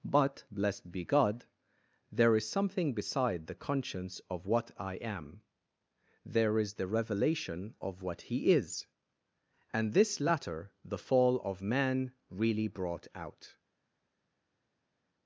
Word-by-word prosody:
But, 140 -1 +2
blessed 100 -3 -2
be 90 -1 -5
God, 125 -5 +3 0.7
there 115 -1 +6
is 110 0 -1
something 195 -7 0
beside 105 - -1
the - - -7
conscience 95 -10 -4
of 90 +1 -6
what 115 +2 +1
I 95 0 -5
am. 95 -4 -7 0.8
There 110 -1 +3
is 105 -1 -1
the 95 - -3
revelation 110 - -1
of 95 0 -6
what 90 -2 -5
he - - +3
is; - - +1 0.9
and 110 -1 0
this 210 -2 +5
latter 100 - -1
the - - -5
fall 125 -1 +4
of 95 -1 -5
man 130 +3 +1 0.2
really 110 +2 +1
brought 90 -4 -5
out. - - -12
110 Hz, 125 wpm, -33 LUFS, 95-130 Hz, 0.9 s, there